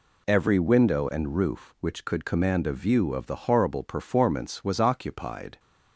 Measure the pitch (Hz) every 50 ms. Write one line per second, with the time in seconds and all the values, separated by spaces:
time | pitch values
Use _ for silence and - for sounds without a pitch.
0 | _ _ _ _ _ - 104 98 80 113 104 92 85 92 120 123 123 101 78 71
1 | 71 67 - 78 78 71 71 90 95 76 58 - - - _ _ - 82 - -
2 | _ - 90 82 - - - 85 92 95 95 90 80 78 69 64 - 98 123 120
3 | 95 73 65 65 60 - 69 - - - 120 120 101 78 71 69 65 - - 78
4 | - - - 123 127 104 76 65 73 - - - - 98 92 95 113 123 127 _
5 | - 80 - - - 58 57 50 50 50 - _ _ _ _ _ _ _ _